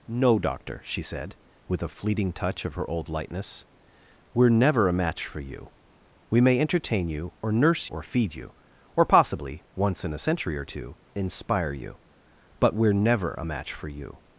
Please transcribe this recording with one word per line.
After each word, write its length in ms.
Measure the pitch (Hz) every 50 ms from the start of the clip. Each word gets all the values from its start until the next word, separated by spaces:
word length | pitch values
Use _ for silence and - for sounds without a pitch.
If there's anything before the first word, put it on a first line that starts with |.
| _
"No, 320 | - 117 120 131 123 113 104
Doctor," 420 | 80 78 65 - - - 57 - -
she 200 | - - - 80
said, 320 | - - 69 69 90 - _ _ _ _ _ _
with 160 | - 180 - -
a 40 |
fleeting 460 | 78 - - - 208 208 - 98 92 87
touch 320 | - - 90 95 - -
of 80 | 90 78
her 160 | 87 - -
old 180 | 85 85 78
lightness, 580 | 80 78 78 - - 82 95 98 - - - - _ _ _ _ _ _ _ _ _ _ _ _ _ _
"we're 160 | 117 123 120
never 380 | 117 113 123 147 147 123 104
a 60 | 90 90
match 320 | 90 90 82 - - -
for 140 | - - 80
you. 320 | 69 69 - - - - _ _ _ _ _ _ _ _ _ _ _ _
We 100 | 117 120
may 180 | 123 127 127 123
entertain 480 | 151 151 - 170 - - 117 98 87
you 280 | 82 78 73 82 90 - _ -
or 80 | 110
nurse 400 | 107 113 135 160 170 - -
or 140 | - - 80
feed 320 | - - - 127 117 87 69
you, 220 | 64 57 - - _ _ _ _ _ _ _ _
or 100 | - 170
possibly 580 | - 196 175 147 - 98 78 71 67 73 85 _ _ _
once 280 | 92 98 101 92 - -
in 120 | 82 76
a 40 | 73
century 380 | - 151 165 - - 90 76
or 80 | 71 69
two 320 | - - 73 62 60 - _ _ _ _
inspire 600 | 101 95 92 - - - - 113 95 85 73 69
you; 260 | 67 55 50 50 - _ _ _ _ _ _ _ _ _ _ _ _
but 140 | 127 113 -
we're 200 | 107 110 107 101
never 400 | 101 104 117 120 107 92 76 -
a 120 | - 76
match 300 | 82 76 67 - - -
for 160 | - - 76
you." 320 | 71 71 69 - - - _ _ _